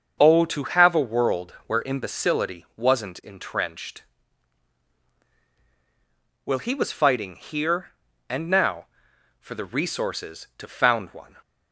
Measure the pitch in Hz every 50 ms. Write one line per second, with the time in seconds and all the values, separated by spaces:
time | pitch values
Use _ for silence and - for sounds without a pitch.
0 | _ _ _ _ 147 156 160 165 170 165 - 147 131 - - 180 175 180 165 165
1 | 135 110 110 120 120 113 95 87 90 87 - - _ _ 110 117 - 131 135 135
2 | 117 104 - - - 180 165 131 104 92 92 85 - _ _ - 117 127 131 123
3 | 110 95 87 - - 107 98 95 - - - 107 92 85 82 82 - - - -
4 | _ _ _ _ _ _ _ _ _ _ _ _ _ _ _ _ _ _ _ _
5 | _ _ _ _ _ _ _ _ _ _ _ _ _ _ _ _ _ _ _ _
6 | _ _ _ _ _ _ _ _ _ - 135 127 - 233 269 285 - - - -
7 | 151 139 131 113 104 92 90 - - - 151 147 151 160 170 180 180 - _ _
8 | _ _ _ _ _ _ 135 143 165 165 185 190 165 107 87 82 - _ _ _
9 | _ _ _ _ _ _ _ _ _ - 120 104 101 90 110 139 175 - - -
10 | 110 98 90 - 92 80 80 - - _ _ - - - - - 135 123 120 113
11 | 95 80 - - - - - - _ _ _ _ _ _